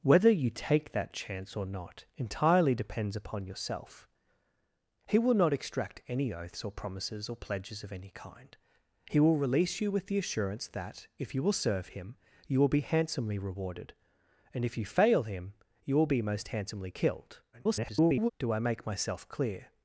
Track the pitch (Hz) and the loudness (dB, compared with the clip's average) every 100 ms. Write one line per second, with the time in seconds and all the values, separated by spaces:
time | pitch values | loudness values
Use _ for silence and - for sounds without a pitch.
0 | 143 175 220 196 123 - - 151 151 110 | 6 8 8 6 0 -2 2 2 2 -4
1 | 87 - - 95 92 107 95 98 87 - | -4 -8 -8 -8 -8 -6 -4 -6 -8 -16
2 | - - 117 - 156 180 156 117 104 - | -20 -10 -8 2 4 6 4 2 -2 -4
3 | 104 104 - 104 92 95 - 107 - - | -4 -4 -6 -8 -8 -10 -8 -8 -8 -20
4 | - _ _ _ _ _ _ _ _ _ | -20 _ _ _ _ _ _ _ _ _
5 | - 220 240 226 165 143 - - 95 - | 0 2 4 4 4 2 -4 -6 -6 -10
6 | - 127 135 85 85 - 107 - 101 95 | -6 -4 -2 -4 -8 -8 -8 -8 -8 -8
7 | - 107 104 117 - 101 95 107 98 95 | -8 -8 -8 -10 -6 -6 -6 -12 -10 -10
8 | 98 - 101 73 - - _ _ _ _ | -12 -14 -16 -16 -20 -20 _ _ _ _
9 | - 147 156 156 135 135 175 - 208 196 | 0 4 4 4 2 2 2 0 -2 -2
10 | - 202 185 - 98 104 - 104 92 - | -2 -2 -2 -2 -2 -4 -8 -8 -8 -12
11 | - _ 127 131 165 208 120 95 90 98 | -20 _ -4 0 0 0 0 -2 -4 -12
12 | 92 - _ _ - 131 139 143 - 160 | -12 -14 _ _ -2 4 4 4 2 0
13 | 160 - 110 101 98 95 95 90 95 - | 0 -2 -2 -4 -4 -4 -6 -6 -12 -18
14 | _ _ _ _ _ 127 120 - 104 - | _ _ _ _ _ -4 -2 -2 -2 4
15 | 220 196 110 95 92 - _ _ - 139 | 6 4 0 -6 -8 -16 _ _ 0 2
16 | 156 131 107 104 - 110 101 101 92 - | 4 2 2 -2 -2 -6 -4 -8 -10 0
17 | 151 82 - - _ - 214 226 - 110 | 0 0 -12 -20 _ -4 -2 -2 -2 4
18 | 165 147 233 _ 117 110 120 113 - 98 | 4 4 2 _ -2 0 0 -2 -4 -4
19 | - 90 - - 127 95 - _ | -4 -6 -8 -4 -4 -4 -12 _